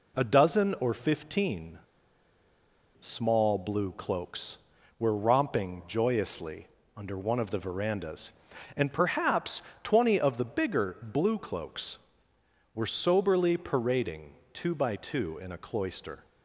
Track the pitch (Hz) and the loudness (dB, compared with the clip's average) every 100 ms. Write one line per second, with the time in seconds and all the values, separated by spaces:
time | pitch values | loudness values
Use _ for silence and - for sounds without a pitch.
0 | _ - 120 135 160 214 196 190 123 107 | _ -2 6 8 8 4 2 0 -2 0
1 | - 151 - - 196 92 80 82 _ _ | 0 -2 -2 -2 -2 -4 -8 -16 _ _
2 | _ _ _ _ _ _ _ _ _ _ | _ _ _ _ _ _ _ _ _ _
3 | - - 113 113 107 101 95 104 98 - | -14 -4 2 4 4 2 0 -2 -2 -4
4 | - 90 90 - - - _ _ - _ | -4 -4 -4 -10 -12 -16 _ _ -20 _
5 | 113 104 107 131 143 120 92 90 87 110 | 0 2 6 6 4 0 -2 -8 -6 0
6 | 117 120 95 - 82 82 - _ _ - | 2 2 -2 -6 -8 -10 -16 _ _ -14
7 | 98 95 101 123 107 101 92 90 107 104 | -10 -4 -2 0 0 -2 -4 -2 -2 -2
8 | 80 78 - - _ - - - 143 - | -6 -10 -14 -16 _ -20 -14 -2 0 2
9 | 175 - 330 190 - - - - - 220 | 0 2 0 0 -2 -10 -12 -16 4 4
10 | 240 202 143 120 120 - 311 147 98 - | 6 4 2 0 -4 0 0 0 -2 -4
11 | 113 139 196 220 - 90 76 - - - | -4 0 0 0 -4 -6 -6 -10 -10 -12
12 | _ _ _ _ _ _ _ 110 110 - | _ _ _ _ _ _ _ -6 -4 -2
13 | 175 185 196 185 175 175 175 131 117 127 | 2 4 4 2 2 0 0 0 2 0
14 | 98 78 73 - _ - 175 156 127 101 | -2 -8 -14 -20 _ -6 -4 0 0 -2
15 | - 143 90 78 92 87 - 113 95 - | -4 -4 -4 -6 -10 -12 -6 -4 -4 -6
16 | - 73 _ _ | -12 -14 _ _